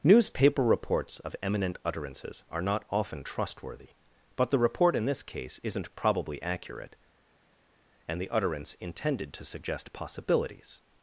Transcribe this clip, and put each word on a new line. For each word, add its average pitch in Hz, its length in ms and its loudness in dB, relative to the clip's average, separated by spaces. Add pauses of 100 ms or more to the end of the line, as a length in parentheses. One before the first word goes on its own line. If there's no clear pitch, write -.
Newspaper 143 600 6
reports 98 560 2
of - 240 -8
eminent 98 420 0
utterances 76 640 -6
are 82 120 -4
not 101 280 0
often 95 340 -2
trustworthy; 67 680 -8 (440)
but 127 140 2
the 135 80 4
report 143 380 4
in 110 100 2
this 135 160 0
case - 420 -8
isn't 104 320 -4
probably 90 460 0
accurate, 76 540 -8 (1120)
and 82 140 -4
the 95 80 -4
utterance 82 540 -2
intended 95 500 -4
to - 140 -12
suggest - 480 -6
possibilities. - 880 -4 (220)